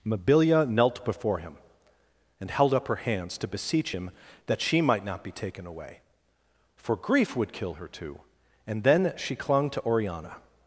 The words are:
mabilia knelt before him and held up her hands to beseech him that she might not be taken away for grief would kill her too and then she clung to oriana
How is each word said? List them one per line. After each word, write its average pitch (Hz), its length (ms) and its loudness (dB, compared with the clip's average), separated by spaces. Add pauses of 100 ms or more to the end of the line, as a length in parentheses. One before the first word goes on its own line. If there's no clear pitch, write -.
mabilia 151 600 4
knelt 120 380 2
before 101 340 -2
him 80 180 -12 (800)
and 95 100 -10
held 139 240 2
up 127 140 0
her 113 80 -2
hands 95 420 -6
to 113 100 -4
beseech - 460 -4
him 90 200 -8 (340)
that 117 160 -2
she - 200 2
might 113 220 2
not 95 200 -8
be 95 80 -10
taken 92 340 -10
away 80 340 -12 (760)
for - 200 -2
grief 240 400 2
would 113 160 0
kill 90 220 -6
her 80 140 -12
too 73 340 -12 (440)
and 107 180 -6
then 165 320 4
she - 200 -6
clung 139 340 2
to - 160 -4
oriana 98 520 0 (280)